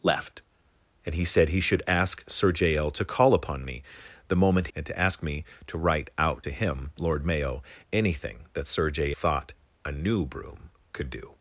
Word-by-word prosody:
left. - - -1 0.6
And 85 - -6
he 85 +1 -1
said 85 -2 +6
he 95 +3 0
should 90 - +3
ask 90 +1 +3
Sir 95 - +5
J 85 -2 +2
L 75 0 -1
to 75 - -2
call - - +5
upon 70 -2 -1
me 65 0 -10 0.4
the 95 - 0
moment 95 -1 +3
and - - -8
to - - -8
ask 90 -2 +2
me 75 0 -6 0.2
to - - -7
write 80 -3 0
out - - 0
to - - -6
him 65 +3 -4
(Lord 80 -4 -2
Mayo) 75 -5 -2 0.3
anything 100 -7 -2
that - - -5
Sir 80 - +3
J 70 -1 -1
Thought 70 - -2 0.3
"a 75 - -6
new 90 +5 -1
broom" 70 +1 -14 0.2
could 65 - -7
do. 60 - -12
80 Hz, 195 wpm, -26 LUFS, 75-90 Hz, 0.6 s, said